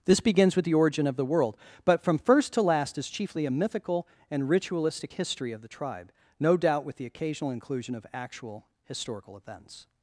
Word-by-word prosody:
This 185 +2 +7
begins 195 -5 +5
with 185 -1 +2
the 170 - 0
origin 155 -1 +4
of 140 -2 -1
the 140 - -1
world, 130 -7 +1 0.3
but 180 -2 +5
from 175 -3 +2
first 255 - +5
to 230 - +3
last 155 -8 +1
is 145 - -5
chiefly 165 -7 -4
a 140 - -2
mythical 180 - -2 0.2
and 140 -2 -2
ritualistic 170 -3 -1
history 140 -9 -4
of 110 -1 -11
the 115 - -18
tribe, 110 -8 -10 0.3
no 160 +5 +5
doubt 155 -5 +2
with 145 -2 -10
the 130 - -9
occasional 150 +3 -5
inclusion 125 0 -6
of 110 -5 -13
actual 125 -4 -11 0.2
historical - - -9
events. - - -17
155 Hz, 195 wpm, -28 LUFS, 130-180 Hz, 0.3 s, This